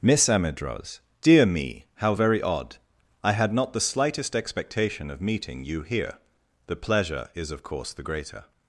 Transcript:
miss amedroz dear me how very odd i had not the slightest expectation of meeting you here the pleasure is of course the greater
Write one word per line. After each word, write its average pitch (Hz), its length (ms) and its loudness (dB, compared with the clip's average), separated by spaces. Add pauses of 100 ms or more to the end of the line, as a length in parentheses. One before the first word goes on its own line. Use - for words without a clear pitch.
miss 135 240 6
amedroz 76 720 -2 (220)
dear 156 240 8
me 73 400 -2 (120)
how 107 180 2
very 110 280 2
odd 76 360 -4 (440)
i 104 120 2
had 107 180 2
not 127 220 -2
the 113 80 -2
slightest 147 520 -2
expectation 107 760 -4
of 71 100 -10
meeting 87 460 -4
you 78 160 -4
here 85 380 -4 (480)
the 87 80 -4
pleasure 82 580 -2
is 80 160 -8
of 73 140 -10
course 67 300 -8
the 69 100 -14
greater 76 420 -8 (260)